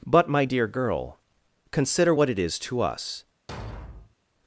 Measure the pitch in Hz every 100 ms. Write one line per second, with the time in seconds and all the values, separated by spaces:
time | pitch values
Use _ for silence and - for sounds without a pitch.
0 | - 135 - 143 131 127 110 123 123 78
1 | 62 - _ _ _ _ _ - 135 -
2 | 170 151 143 101 85 - - 123 85 -
3 | - - _ _ - - - - - -
4 | - _ _ _